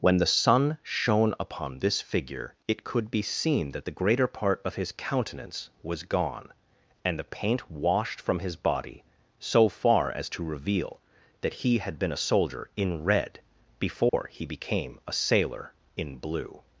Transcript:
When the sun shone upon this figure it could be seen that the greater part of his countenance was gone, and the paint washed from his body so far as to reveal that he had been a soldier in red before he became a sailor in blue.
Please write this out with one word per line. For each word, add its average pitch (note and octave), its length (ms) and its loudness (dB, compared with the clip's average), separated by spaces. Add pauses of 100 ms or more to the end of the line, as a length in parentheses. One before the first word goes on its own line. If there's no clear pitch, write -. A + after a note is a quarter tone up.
When F#2 160 6
the F2+ 160 2
sun C#3 480 4
shone A2 580 2
upon C#2 380 -6
this G2 240 0
figure C2+ 540 -4 (120)
it - 160 -2
could A#2 280 -2
be A2 100 0
seen G#2 520 0
that C#2+ 120 -8
the E2 120 -6
greater A#2 280 4
part G2 400 0
of F#2 80 -2
his - 180 -4
countenance - 800 -6 (140)
was E2 180 -4
gone, D2 480 -2 (560)
and E2+ 140 0
the - 140 -10
paint A2+ 360 -2
washed F2 500 0
from F#2 200 0
his F2+ 160 -4
body C#2+ 480 -2 (360)
so A2+ 300 6
far G2 420 2
as D2+ 180 -6
to - 140 -6
reveal D#2 580 -2 (400)
that - 200 -2
he A#2+ 160 4
had F#2 220 -4
been F2+ 120 0
a - 140 -4
soldier C#2+ 500 0
in F2+ 280 -2
red F#2+ 380 0 (360)
before - 540 0
he - 120 -8
became D2 640 -4
a - 60 -6
sailor D2 580 0 (240)
in D2 220 -6
blue. D#2 460 -6 (180)